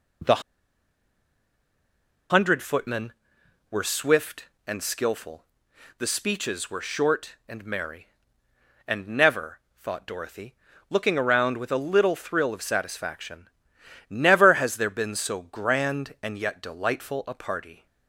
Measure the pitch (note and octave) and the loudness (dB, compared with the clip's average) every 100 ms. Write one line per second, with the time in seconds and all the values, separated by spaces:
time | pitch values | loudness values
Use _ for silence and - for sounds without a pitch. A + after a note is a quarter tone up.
0 | _ _ - A2 - _ _ _ _ _ | _ _ 2 2 0 _ _ _ _ _
1 | _ _ _ _ _ _ _ _ _ _ | _ _ _ _ _ _ _ _ _ _
2 | _ _ _ F3+ F#3 F3+ - C#3 - A#2 | _ _ _ 2 4 0 0 -4 -2 -6
3 | A2+ _ _ _ _ _ _ G#2+ - - | -6 _ _ _ _ _ _ -6 -4 -4
4 | C3+ D3+ - - - _ - G#2 - - | 4 4 4 -16 -20 _ -10 -6 -6 -2
5 | A#2 A2 - D#2 _ _ _ _ - _ | -2 -2 -8 -16 _ _ _ _ -20 _
6 | A#2+ - G#3 G3+ B2+ F2+ - F#2 - - | -4 -2 -2 -2 -4 -6 -6 -8 -6 0
7 | D3 D#3 - - - A#2 G#2 G2+ D#2+ E2 | 2 2 -4 -20 -16 -14 -6 -6 -6 -12
8 | - _ _ _ _ _ _ _ - G#2+ | -20 _ _ _ _ _ _ _ -6 -6
9 | G2 A#2 D#3 A2+ D#2+ - _ _ - F2+ | -4 4 4 4 -10 -16 _ _ -8 -8
10 | - F2+ E2 - A2+ _ _ - _ G3 | -8 -10 -10 -12 -16 _ _ -20 _ 0
11 | G#3 D#3+ B2 B2 B2 A#2 B2 C3 C#3+ G3 | 2 2 4 4 2 -2 -2 -4 4 4
12 | G3 E3 - E3 C#3 G#2 - G#2+ F2+ - | 4 0 -2 0 0 -2 -2 -2 -2 -8
13 | F2 - - E2 F2+ _ _ _ - - | -8 -8 -14 -16 -18 _ _ _ -20 -20
14 | _ G#2+ D#3+ F#3+ G3 D#3+ B2 A2+ G#2+ G2 | _ 2 6 10 8 8 0 0 -2 0
15 | G#2+ G#2 - G2 F2 - G#2 C3 C#3 C#3 | -4 -4 -4 -6 -8 -4 0 0 0 -4
16 | C#3 - G#2+ G#2 G#2 - F2+ E2+ G#2 C3+ | -8 -8 -8 -4 -4 -4 -14 -4 -2 -2
17 | - C#3 B2 B2 - F2+ E2 E2 _ _ | -6 -8 -8 -10 -6 -8 -8 -20 _ _